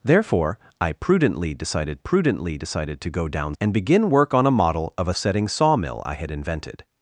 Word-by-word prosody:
Therefore, 200 +9 +3 0.2
I - - 0
prudently 140 - +1
decided 75 +1 -5
prudently 135 - 0
decided 75 0 -6
to - - -5
go 85 0 -3
down 75 -1 -5
and 105 0 0
begin 185 - +3
work 140 -1 +4
on 130 +1 +5
a 135 - +5
model 80 -9 +1
of 90 -1 -3
a 90 - 0
setting 105 +1 0
sawmill 155 +8 +1
I 70 - -5
had 80 0 -8
invented. 75 +1 -8
90 Hz, 190 wpm, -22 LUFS, -, 0.2 s, on